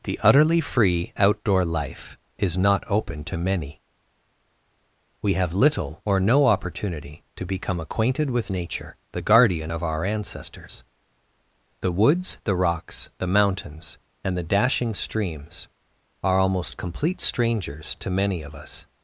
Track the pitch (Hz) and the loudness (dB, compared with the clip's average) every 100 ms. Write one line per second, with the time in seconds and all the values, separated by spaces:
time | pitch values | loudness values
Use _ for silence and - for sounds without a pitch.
0 | - - 107 131 156 170 - - 98 87 | -6 2 6 6 4 2 0 2 4 2
1 | 85 - 98 107 - 95 87 80 73 76 | -2 2 2 4 2 2 2 -2 -4 -10
2 | - - _ - 95 87 98 98 - 104 | -16 -20 _ -2 -2 2 4 2 2 -2
3 | - 76 76 85 90 95 71 - _ _ | -2 -8 -6 -2 0 -2 -4 -12 _ _
4 | _ _ _ _ _ _ _ _ _ _ | _ _ _ _ _ _ _ _ _ _
5 | _ _ 101 90 90 90 143 123 73 80 | _ _ 0 2 0 4 2 2 -6 -6
6 | - 95 95 135 135 101 90 - 101 80 | 0 2 4 4 2 2 -2 -4 -4 -4
7 | 73 76 _ - 90 95 - 90 80 - | -10 -16 _ -10 -6 -4 -2 -4 -4 0
8 | 113 135 147 120 - 92 85 - 78 - | 0 0 -2 -2 -2 -4 -4 -8 -10 -16
9 | _ 90 85 113 120 82 78 82 80 78 | _ -6 4 6 6 2 -2 -2 -2 -2
10 | 92 107 104 - 62 - 85 - - _ | -2 -2 -4 -8 -10 -14 -16 -18 -20 _
11 | _ _ _ _ _ _ _ _ 92 87 | _ _ _ _ _ _ _ _ -2 4
12 | 117 175 180 - - 90 90 82 - - | 4 4 -2 -6 -2 2 2 0 -6 -10
13 | - _ 90 101 101 95 80 78 - - | -10 _ 2 4 4 0 -8 -10 -10 -12
14 | _ _ 98 90 82 98 127 - 120 107 | _ _ -2 -2 2 2 2 0 -2 -2
15 | - 110 95 78 76 - - _ _ _ | -2 -2 -2 -4 -10 -12 -12 _ _ _
16 | _ _ 95 95 95 95 87 - 90 - | _ _ 0 4 4 2 -4 -6 -6 -2
17 | - 180 - - 117 113 - 73 - - | -2 0 -2 0 0 0 -4 -10 -10 -8
18 | - 95 101 90 73 80 - - - _ | -2 0 0 -2 -6 -10 -12 -12 -14 _